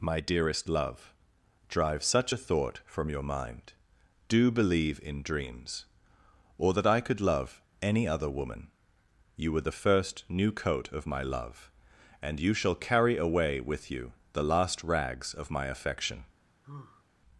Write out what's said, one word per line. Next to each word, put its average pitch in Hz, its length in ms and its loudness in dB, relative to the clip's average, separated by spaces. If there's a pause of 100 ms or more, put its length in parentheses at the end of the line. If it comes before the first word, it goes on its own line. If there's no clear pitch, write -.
My 80 160 0
dearest 80 480 0
love, 71 460 -4 (560)
drive 78 340 0
such 123 300 2
a 123 60 0
thought 71 480 -2
from 76 240 -4
your 73 120 -4
mind; 67 520 -6 (560)
do 117 200 6
believe 85 540 2
in 71 200 -6
dreams, 65 640 -6 (720)
or 92 160 4
that 98 140 4
I 113 140 6
could 120 180 -2
love 78 420 0 (220)
any 107 240 2
other 76 220 0
woman; 67 400 -6 (680)
you 80 160 -2
were 78 80 2
the 78 140 -2
first 98 560 2
new 98 240 2
coat 71 400 -2
of 73 120 -6
my 69 160 -4
love, 62 480 -8 (540)
and 73 160 -6
you 92 140 2
shall 92 220 2
carry 120 420 2
away 82 420 2
with 69 320 -6
you 62 220 -8 (180)
the 73 120 -2
last 85 420 2
rags 69 480 -2
of 76 180 -10
my 69 160 -2
affection." - 560 -6 (1160)